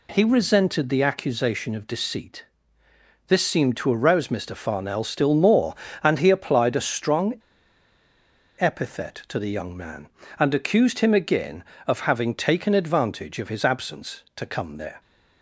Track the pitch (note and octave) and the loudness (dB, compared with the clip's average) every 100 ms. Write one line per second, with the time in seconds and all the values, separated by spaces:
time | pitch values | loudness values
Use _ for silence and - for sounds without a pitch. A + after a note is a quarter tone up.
0 | - - A3 B3 F#3+ G3+ F#3+ - B2+ C3+ | 0 2 4 4 4 4 4 0 0 2
1 | C#3 - C#3+ A#2 B2+ G#2+ - A2 G#2 A#2 | 2 0 -4 -2 -2 -2 -4 -6 -6 -6
2 | - - - - - _ _ _ _ _ | -6 -6 -10 -20 -20 _ _ _ _ _
3 | _ _ _ F#3 - E3+ C3+ A#2 C#3 A2+ | _ _ _ 2 2 2 2 2 0 2
4 | C#3+ F3+ - G#2+ - G2+ - G2+ G2 G2+ | 4 2 0 -6 -6 -6 -4 -4 -4 -4
5 | A2+ - C#3+ D3+ F#3 F#3+ D#2+ - - - | -6 0 2 4 6 4 2 -8 -16 0
6 | D3+ D3+ F#3 F#3+ - C3 A#2+ B2 - - | 0 4 4 4 4 4 4 0 -4 -4
7 | - D3+ G3+ C#4 _ _ _ _ _ _ | 0 0 0 -4 _ _ _ _ _ _
8 | _ _ _ _ _ - F3 - B2+ - | _ _ _ _ _ -2 -2 0 -8 -6
9 | - - - A2+ G#2 G2+ F2+ F2+ E2 D2 | -10 -12 -8 -6 -4 -4 -6 -10 -12 -14
10 | D2+ _ - - D3 C#3+ - G#3+ B3 - | -16 _ -20 0 0 0 2 2 2 2
11 | A3+ G#3+ D#3+ C#3+ D2 D#2+ - - - B2+ | 2 2 2 -2 -2 -12 -16 -10 -4 -2
12 | - A#2+ A#2 A#2 - F3 - G3+ D#3 D#3+ | 0 0 0 0 0 0 2 0 2 0
13 | A2+ - D#2 - G2+ A2 C3 B2+ - - | 0 -2 -10 -8 -6 0 0 0 -6 -12
14 | - - _ - - - E2+ D2 D#2 - | -14 -16 _ -12 -8 -6 -8 -10 -12 -14
15 | _ _ _ _ | _ _ _ _